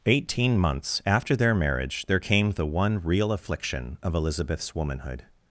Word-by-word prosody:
Eighteen 120 Hz, 0 st, +3 dB
months 80 Hz, -7 st, 0 dB
after 105 Hz, +8 st, +3 dB
their 115 Hz, -3 st, +4 dB
marriage 70 Hz, -, -1 dB
there 95 Hz, -1 st, +3 dB
came 105 Hz, +2 st, +3 dB
the 85 Hz, -4 st, -2 dB
one 100 Hz, +7 st, 0 dB
real 95 Hz, +6 st, +1 dB
affliction 65 Hz, -, -5 dB
of 85 Hz, -3 st, -3 dB
Elizabeth's 80 Hz, -2 st, -3 dB
womanhood. 65 Hz, -5 st, -6 dB
90 Hz, 155 wpm, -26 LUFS, 75-105 Hz, -, their